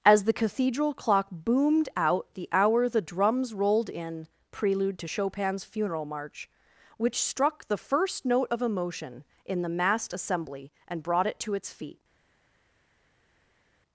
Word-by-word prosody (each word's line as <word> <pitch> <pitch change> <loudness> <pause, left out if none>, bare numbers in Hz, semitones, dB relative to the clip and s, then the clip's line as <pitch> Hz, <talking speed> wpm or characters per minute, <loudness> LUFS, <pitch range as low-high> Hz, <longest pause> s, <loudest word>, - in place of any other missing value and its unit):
As 210 0 +9
the 225 +2 +3
Cathedral 260 +6 0
clock 195 -5 +2
boomed 270 - +3
out 180 - +2
the 185 -3 -9
hour 225 +6 +5
the 225 -2 +1
drums 215 +9 +1
rolled 205 +2 +2
in 165 -2 -8 0.2
prelude 195 -2 0
to 170 - -8
Chopin's 195 +2 -2
'Funeral 190 -8 -3
March,' 150 0 -9 0.5
which 235 +2 0
struck 295 +3 +1
the 210 - 0
first 315 - -1
note 250 0 +3
of 235 +1 -2
emotion 175 - -4 0.2
in 185 -2 -2
the 170 - -3
massed 185 +6 +1
assembly 150 -7 -4 0.2
and 170 -2 -6
brought 175 +3 +2
it - - -3
to 215 - -3
its 200 - -4
feet. - - -12
200 Hz, 145 wpm, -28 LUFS, 175-235 Hz, 0.5 s, As